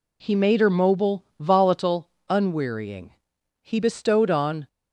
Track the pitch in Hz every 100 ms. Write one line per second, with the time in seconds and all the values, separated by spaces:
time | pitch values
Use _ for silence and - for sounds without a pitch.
0 | _ _ - 202 196 220 214 180 185 190
1 | 202 202 _ _ 151 190 190 185 180 175
2 | - _ _ 196 196 156 131 110 104 98
3 | 85 _ _ _ _ _ - 220 226 -
4 | - 214 220 156 147 156 143 _ _